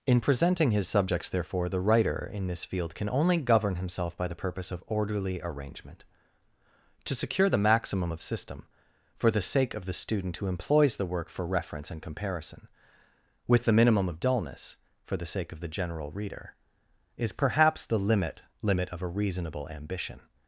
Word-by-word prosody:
In 125 -2 +6
presenting 155 +3 +3
his 105 -3 +2
subjects, 95 -3 +2
therefore, 90 0 -2
the 95 -1 -2
writer 110 +3 +2
in 100 -3 -4
this 90 -1 0
field 85 -3 -5
can 105 - -3
only 165 +9 +3
govern 110 - +3
himself 90 -1 -2
by 90 - -2
the 85 - -8
purpose 90 +1 -4
of 90 0 -7
orderly 105 -4 -2
arrangement. 70 -5 -10 1.0
To - - +1
secure 195 +2 +3
the - - +2
maximum 100 -4 +3
of 85 -1 -6
system, - - -3 0.5
for 115 - +4
the 110 -1 +1
sake 130 +7 +4
of 105 -4 -7
the 95 - -4
student 95 -4 0
who 100 - -4
employs 120 +10 +3
the 100 - -2
work 90 -2 -4
for 90 - -6
reference 80 -4 -4
and 80 - -9
comparison, 90 +1 -5 0.8
with 120 -1 +4
the 115 - +4
minimum 110 -4 +5
of 85 -1 -7
dullness, 120 - -1 0.3
for - - -4
the - - -7
sake - - -1
of 80 - -11
the 85 - -6
general 80 -3 -5
reader, 100 +3 -9 0.6
is 115 -5 -1
perhaps 155 +3 +4
the 110 - 0
limit 100 -6 0 0.2
limit 90 -4 0
of 90 0 -8
a 90 - -3
reasonable 85 -6 -2
ambition. 80 +4 -7
95 Hz, 180 wpm, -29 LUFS, 85-110 Hz, 1.0 s, In